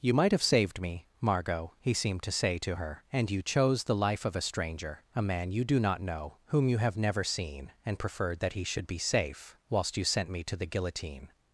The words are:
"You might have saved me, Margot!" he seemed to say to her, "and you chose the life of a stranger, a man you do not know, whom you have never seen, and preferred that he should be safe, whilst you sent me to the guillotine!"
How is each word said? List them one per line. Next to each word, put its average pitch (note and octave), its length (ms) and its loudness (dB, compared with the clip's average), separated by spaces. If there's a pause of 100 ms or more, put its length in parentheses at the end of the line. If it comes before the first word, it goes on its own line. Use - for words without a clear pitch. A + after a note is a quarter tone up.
"You A#2+ 120 4
might F3 160 6
have F#3 100 4
saved G#2 400 4
me, F2 240 -4 (160)
Margot!" F2 580 0
he B2 140 0
seemed F#2+ 300 0
to - 80 -6
say F#2 260 2
to F2 200 -2
her, D#2 360 -8
"and A#2 180 2
you G2 120 0
chose C3 420 2
the A#2+ 100 0
life G2+ 300 0
of F#2 100 -2
a F#2+ 60 -2
stranger, D#2+ 640 -6 (100)
a A2+ 80 0
man F#2 300 -2
you A#2+ 140 0
do C#3 120 2
not F#2+ 240 2
know, D#2 440 -6
whom C#3 240 2
you A#2+ 80 2
have A2 180 0
never G#2 260 2
seen, D2 500 -4 (140)
and G#2 140 -2
preferred F2 400 -2
that F#2 140 0
he F#2 100 -4
should - 240 -4
be E2+ 100 -4
safe, - 600 -2 (120)
whilst G#2 280 0
you F#2+ 80 0
sent F#2 240 0
me F2 140 -4
to - 120 -4
the F2+ 100 -4
guillotine!" D#2+ 640 -6 (260)